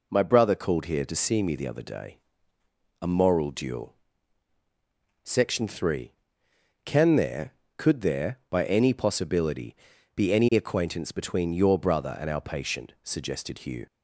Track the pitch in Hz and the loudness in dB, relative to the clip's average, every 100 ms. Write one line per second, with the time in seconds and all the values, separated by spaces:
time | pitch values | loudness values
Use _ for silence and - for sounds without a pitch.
0 | _ 101 98 120 113 95 - 82 82 73 | _ 0 6 6 6 2 0 -2 0 -4
1 | 69 80 - 113 95 69 67 57 57 50 | -2 -4 -2 0 0 -2 -6 -8 -12 -12
2 | 50 - _ _ _ _ _ _ _ _ | -12 -18 _ _ _ _ _ _ _ _
3 | 85 90 92 87 73 67 67 60 58 _ | -2 4 4 4 0 -6 -8 -8 -10 _
4 | _ _ _ _ _ _ _ _ _ _ | _ _ _ _ _ _ _ _ _ _
5 | _ _ - - 120 - 107 - 87 69 | _ _ -4 0 0 0 -4 -2 -2 -2
6 | 62 _ _ _ _ _ _ _ - 143 | -8 _ _ _ _ _ _ _ 0 4
7 | 165 147 69 64 76 _ _ - 156 143 | 4 4 2 -4 -10 _ _ 0 0 2
8 | 82 69 82 127 _ 90 80 104 127 123 | 0 0 -4 -6 _ -2 2 4 4 2
9 | 107 - 82 87 80 64 58 _ _ _ | -2 -2 -2 0 0 -4 -10 _ _ _
10 | _ - 98 107 120 110 - 98 85 85 | _ -2 2 4 4 2 0 -2 -2 -4
11 | 76 - - 95 85 85 98 92 90 78 | -6 -8 -4 -2 -2 2 4 4 2 0
12 | 67 - 78 73 - 73 65 - 57 _ | -2 -8 -6 -6 -6 -8 -6 -8 -10 _
13 | - 80 69 65 - - - 60 53 _ | -10 -8 -8 -8 -10 -10 -10 -10 -12 _